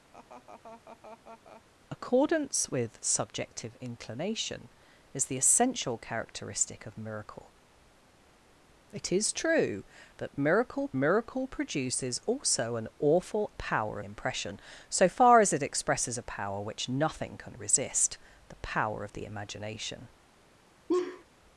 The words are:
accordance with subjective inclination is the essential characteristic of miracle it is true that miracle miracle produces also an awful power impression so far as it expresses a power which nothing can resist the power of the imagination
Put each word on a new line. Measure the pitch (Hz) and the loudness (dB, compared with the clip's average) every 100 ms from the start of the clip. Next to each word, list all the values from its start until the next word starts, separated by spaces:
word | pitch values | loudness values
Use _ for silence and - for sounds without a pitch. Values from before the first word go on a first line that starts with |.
| _ 226 240 247 247 208 233 226 - 226 220 226 - 226 - 214 _ _ _ | _ -20 -20 -20 -20 -20 -18 -18 -20 -20 -18 -18 -20 -20 -20 -20 _ _ _
accordance | - - 247 294 320 277 - - | -10 2 4 6 2 0 -2 0
with | 135 117 - | -2 -2 -4
subjective | - - 117 - 117 - 117 - | -2 0 -2 -6 -8 -10 -12 -12
inclination | 127 117 - 113 185 226 - - - - - - - | -12 -12 -10 -6 -4 -4 -6 -8 -14 -20 -20 -20 -12
is | 143 | -4
the | - 131 | -2 2
essential | - - 240 - - 113 | 4 6 4 2 -4 -4
characteristic | - 113 - - 104 98 - 120 113 | -4 -6 -4 -10 -8 -2 -2 -4 -12
of | 110 | -10
miracle | 110 107 104 - - - _ - - - _ _ - - - - - - - | -8 -8 -10 -16 -18 -20 _ -20 -20 -20 _ _ -20 -20 -20 -20 -20 -20 -14
it | 196 - | -10 0
is | 180 220 | 0 2
true | - 330 320 139 101 - - - - | 0 2 4 2 -2 -8 -20 -20 -12
that | 123 - | -8 0
miracle | 143 196 247 - 185 | 4 4 2 -4 -4
miracle | 131 143 202 - 262 262 | 0 2 2 0 -6 -4
produces | - 285 156 131 - 127 120 - | -6 -4 -2 -2 -4 -4 -4 -2
also | 262 - - 117 117 | 0 0 0 0 -2
an | 110 - | -6 0
awful | 147 170 - 214 208 | 4 4 2 -4 -2
power | - - 143 110 110 | -6 -2 0 0 -6
impression | 101 104 - - - 98 - - - | -10 -6 -4 -4 -6 -10 -14 -20 -6
so | - - | 4 4
far | - 247 240 | 8 10 10
as | 202 | 8
it | 156 | 2
expresses | 139 - - 135 - 120 | 0 -2 0 0 0 -4
a | |
power | - - 101 98 | -6 -6 -4 -4
which | 104 - - | -6 -6 -4
nothing | 131 156 - - 107 | 0 0 -2 -10 -10
can | - 110 | -14 -10
resist | 104 - 117 - - - - - - | 0 2 2 0 0 -2 -14 -20 -20
the | - | -12
power | - 160 110 110 | -4 0 0 -2
of | 104 | -8
the | - | -8
imagination | 104 104 104 101 104 110 - - 117 - - - - - - - _ 359 - - - - - | -10 -10 -10 -8 -8 -8 -10 -10 -16 -20 -20 -20 -20 -20 -20 -20 _ 0 0 -8 -20 -20 -20